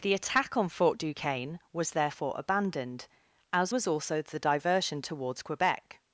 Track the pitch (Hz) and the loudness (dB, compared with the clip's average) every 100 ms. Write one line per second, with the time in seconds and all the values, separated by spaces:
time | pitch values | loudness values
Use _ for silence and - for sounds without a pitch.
0 | 202 196 - 262 269 240 185 - 170 - | 2 0 2 0 0 0 0 4 4 4
1 | 156 147 147 131 131 170 _ 165 160 165 | -4 -2 -2 -2 -4 -10 _ -4 -2 0
2 | 147 - 143 - 147 196 202 151 123 123 | 0 0 -4 -4 0 0 0 -2 -6 -10
3 | - _ _ _ _ 180 180 247 190 156 | -14 _ _ _ _ 0 2 0 2 0
4 | - 156 151 151 151 147 175 185 180 147 | 0 -2 -2 0 2 2 4 2 2 -4
5 | - 151 127 127 - 151 180 - _ - | -6 -4 -4 -6 -8 2 2 2 _ -20
6 | _ | _